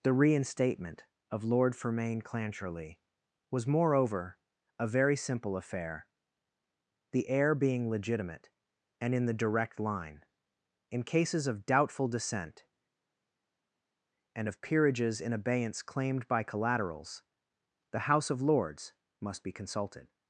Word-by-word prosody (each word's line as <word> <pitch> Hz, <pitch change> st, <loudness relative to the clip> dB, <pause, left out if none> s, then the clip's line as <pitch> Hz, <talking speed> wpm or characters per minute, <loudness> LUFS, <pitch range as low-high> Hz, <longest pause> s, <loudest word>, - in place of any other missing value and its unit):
The 130 Hz, -, +5 dB
reinstatement 130 Hz, -, +3 dB, 0.2 s
of 110 Hz, 0 st, -5 dB
Lord 125 Hz, +2 st, +4 dB
Fermain 115 Hz, -2 st, -2 dB
Clancharlie 95 Hz, -, -7 dB, 0.5 s
was, 125 Hz, -1 st, -2 dB
moreover, 135 Hz, -, +3 dB, 0.4 s
a 115 Hz, -, 0 dB
very 135 Hz, +5 st, +4 dB
simple 120 Hz, -7 st, -3 dB
affair, 85 Hz, -4 st, -7 dB, 1.0 s
the 125 Hz, -1 st, 0 dB
heir 140 Hz, +3 st, +5 dB
being 130 Hz, -4 st, +1 dB
legitimate, 105 Hz, -6 st, -3 dB, 0.5 s
and 120 Hz, +1 st, 0 dB
in 125 Hz, -1 st, +2 dB
the 115 Hz, -, +1 dB
direct 115 Hz, 0 st, 0 dB
line. 90 Hz, -9 st, -4 dB, 0.7 s
In 120 Hz, 0 st, -3 dB
cases 165 Hz, +3 st, +2 dB
of 110 Hz, -7 st, -3 dB
doubtful 135 Hz, 0 st, +4 dB
descent, 115 Hz, -8 st, -4 dB, 1.7 s
and 110 Hz, -1 st, -3 dB
of 100 Hz, -, -8 dB
peerages 130 Hz, -8 st, +3 dB
in 120 Hz, 0 st, -3 dB
abeyance 115 Hz, +1 st, -1 dB
claimed 130 Hz, -2 st, -3 dB
by 115 Hz, -, +2 dB
collaterals, 105 Hz, -7 st, -2 dB, 0.7 s
the -, -, -3 dB
House 145 Hz, +1 st, +4 dB
of 135 Hz, -2 st, -1 dB
Lords 135 Hz, -, +1 dB, 0.3 s
must 100 Hz, -3 st, -7 dB
be 95 Hz, -, -7 dB
consulted. 100 Hz, 0 st, -7 dB
115 Hz, 120 wpm, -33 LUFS, 105-130 Hz, 1.7 s, The